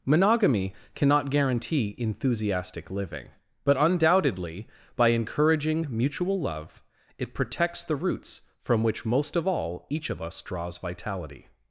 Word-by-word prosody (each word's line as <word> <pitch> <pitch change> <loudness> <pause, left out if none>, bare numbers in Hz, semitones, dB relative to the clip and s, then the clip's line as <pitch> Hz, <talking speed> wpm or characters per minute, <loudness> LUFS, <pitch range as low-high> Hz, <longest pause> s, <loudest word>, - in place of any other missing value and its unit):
Monogamy 155 - +4 0.2
cannot 145 -1 +3
guarantee 130 -4 +1
enthusiastic 110 -5 -2
living, 95 -9 -6 0.3
but 140 -1 +4
undoubtedly, 150 - +3 0.3
by 120 -1 +5
encouraging 155 +7 +2
mutual 145 +11 0
love, 80 - -6 0.4
it - - -6
protects 170 0 -1
the 160 -3 -1
roots 135 - -3 0.2
from 115 -2 +1
which 115 +1 0
most 140 +8 0
of 170 - +1
all 90 - -2
each 155 +1 -2
of - - -4
us 85 +2 -4
draws 85 -1 -6
vitality. 90 - -7
120 Hz, 130 wpm, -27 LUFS, 95-155 Hz, 0.4 s, by